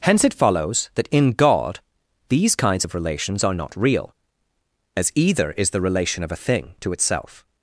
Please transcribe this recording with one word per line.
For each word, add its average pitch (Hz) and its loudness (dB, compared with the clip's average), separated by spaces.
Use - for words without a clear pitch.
Hence 208 4
it 277 4
follows 92 0
that - -2
in 143 4
God 98 2
these 185 2
kinds 95 0
of 87 -8
relations 85 -4
are 98 0
not 82 -8
real; 113 0
as - -2
either 151 0
is 98 -2
the 98 -2
relation 92 -2
of 85 -6
a 90 -6
thing 90 -4
to 92 -4
itself. - -6